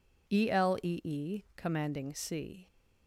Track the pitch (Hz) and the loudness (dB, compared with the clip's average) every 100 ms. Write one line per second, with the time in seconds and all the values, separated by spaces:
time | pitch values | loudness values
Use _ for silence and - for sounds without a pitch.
0 | _ _ _ 202 220 190 185 185 175 170 | _ _ _ 2 4 4 4 2 0 -2
1 | 170 147 147 208 - - 170 156 151 143 | -2 -4 -2 -6 -8 -6 -2 0 0 -2
2 | 135 147 - 160 - 190 185 _ _ _ | -6 -6 -4 -4 -6 -12 -18 _ _ _